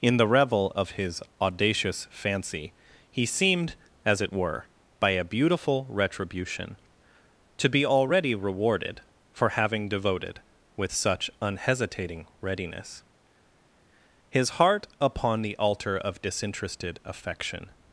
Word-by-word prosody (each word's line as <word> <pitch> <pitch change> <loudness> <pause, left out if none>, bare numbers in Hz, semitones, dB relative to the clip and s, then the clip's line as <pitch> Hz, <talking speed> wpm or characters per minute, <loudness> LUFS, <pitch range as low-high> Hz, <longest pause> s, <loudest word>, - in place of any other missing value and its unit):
In 120 0 +5
the 115 -2 +7
revel 120 -6 +5
of 100 -3 -1
his 90 -2 -4 0.2
audacious 95 +3 +1
fancy 100 -2 -4 0.4
he 125 - +1
seemed, 170 +7 +3 0.3
as 105 -2 +4
it - - -2
were, 95 -2 -2 0.3
by 100 - +5
a 90 -2 +1
beautiful 140 - +2
retribution, 95 -4 -3 0.8
to - - +4
be 145 0 +5
already 135 +1 +4
rewarded 100 +2 -1 0.3
for - - +2
having 110 -1 0
devoted, 100 -3 -2 0.3
with - - -3
such - - +1
unhesitating 100 -6 -2
readiness, 95 -3 -7 1.3
his 130 -2 +3
heart 200 +4 +6
upon 115 -5 +1
the 105 -1 -4
altar 105 -2 0
of - - -5
disinterested - - -5
affection. - - -7
105 Hz, 115 wpm, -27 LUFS, 95-130 Hz, 1.3 s, the